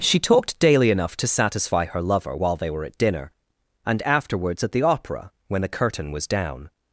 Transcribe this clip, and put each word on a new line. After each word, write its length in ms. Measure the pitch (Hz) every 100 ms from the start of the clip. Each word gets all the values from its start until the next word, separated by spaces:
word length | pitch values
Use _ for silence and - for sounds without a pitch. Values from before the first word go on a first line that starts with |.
She 180 | - 180
talked 380 | - 160 - -
daily 320 | 165 143 120
enough 260 | 95 87 -
to 100 | 120
satisfy 580 | - 107 101 - 87
her 160 | 85 87
lover 340 | 87 98 71
while 220 | 71 90
they 160 | 82 82
were 140 | 78
at 120 | 78 _
dinner, 360 | 110 82 67 _ _ _ _ _
and 160 | - 110
afterwards 600 | 139 147 - 101 90 87
at 80 | 107
the 100 | 123
opera 520 | 156 160 - 62 95 _ _
when 120 | 98
the 60 | 95
curtain 460 | - 120 - 73
was 120 | 76
down. 440 | - 101 82 65 78 _ _